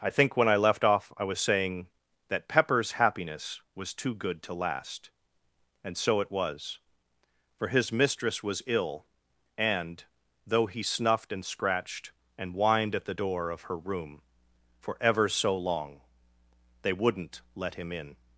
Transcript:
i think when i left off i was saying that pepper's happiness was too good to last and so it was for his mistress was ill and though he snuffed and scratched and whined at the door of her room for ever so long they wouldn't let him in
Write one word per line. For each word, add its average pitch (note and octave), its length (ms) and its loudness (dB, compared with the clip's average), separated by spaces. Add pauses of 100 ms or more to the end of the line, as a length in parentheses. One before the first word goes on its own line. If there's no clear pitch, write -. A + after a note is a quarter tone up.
i G2 60 0
think - 280 4
when A#2+ 100 6
i G#2+ 80 8
left G#2 280 6
off G#2 340 4
i G#2+ 60 -2
was F#2+ 160 -2
saying F#2+ 480 0 (420)
that - 180 -4
pepper's C#3 460 2
happiness F#2 680 0 (140)
was F#2+ 180 -8
too B2 220 -4
good F#2 280 -4
to F2+ 100 -10
last E2+ 580 -6 (720)
and F2+ 140 -8
so G#2+ 240 2
it G2 100 -4
was E2+ 480 -4 (800)
for G#2+ 100 -4
his A#2+ 240 2
mistress A#2+ 500 0
was G2+ 240 -4
ill F2 400 -2 (520)
and F2+ 460 -2 (440)
though A2+ 180 2
he G#2 180 -10
snuffed A2+ 480 0
and F#2+ 140 -8
scratched - 680 -4 (260)
and F2+ 180 -8
whined G#2+ 400 2
at G2 100 -4
the G2 80 -6
door F2+ 400 -4
of E2+ 120 -8
her F2 140 -6
room E2 460 -8 (560)
for - 220 -8
ever A2 280 4
so F#2+ 280 0
long D#2 440 -4 (840)
they F#2+ 100 0
wouldn't F#2+ 480 -2 (160)
let F#2 180 -6
him F2 160 -10
in D2 280 -10 (180)